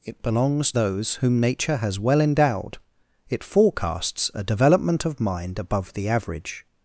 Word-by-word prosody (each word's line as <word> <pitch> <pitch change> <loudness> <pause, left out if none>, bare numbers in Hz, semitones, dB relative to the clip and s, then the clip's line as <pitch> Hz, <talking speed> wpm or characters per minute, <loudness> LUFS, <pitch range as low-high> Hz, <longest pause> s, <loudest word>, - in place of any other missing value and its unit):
It 110 - -14
belongs 135 +5 +1
those 110 -3 -1
whom 125 -2 +1
nature 130 +5 0
has 100 -4 -3
well 130 +7 +3
endowed. 150 -3 +1 0.5
It - - -4
forecasts 160 - +1
a 105 - -7
development 155 - +3
of 155 -5 -4
mind 90 -4 -4
above 95 +1 -4
the 100 0 -5
average. 95 -9 -4
120 Hz, 150 wpm, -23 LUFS, 100-145 Hz, 0.5 s, well